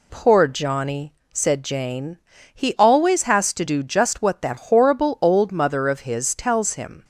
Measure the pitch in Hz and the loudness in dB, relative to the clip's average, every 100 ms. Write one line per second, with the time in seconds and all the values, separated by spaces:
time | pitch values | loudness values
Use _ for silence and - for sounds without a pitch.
0 | _ - 247 208 151 135 143 139 139 143 | _ -2 4 6 4 0 -4 -4 -4 -8
1 | 151 _ _ - 165 139 135 135 127 127 | -10 _ _ -4 0 -2 -4 -8 -6 -8
2 | 143 175 _ _ - - 262 - 220 277 | -10 -14 _ _ -20 -6 -6 4 4 6
3 | 349 370 - 208 196 - 160 147 135 185 | 2 0 0 0 0 -6 -4 -4 -2 0
4 | 233 - 208 180 135 120 - 226 262 269 | 0 0 -4 -2 -8 -8 2 4 4 2
5 | 294 269 175 190 208 185 143 143 135 135 | -2 0 2 2 0 -2 -2 0 -2 -4
6 | 131 117 139 - 247 226 208 - 117 - | -6 -6 -4 -6 -2 -2 -2 -8 -14 -16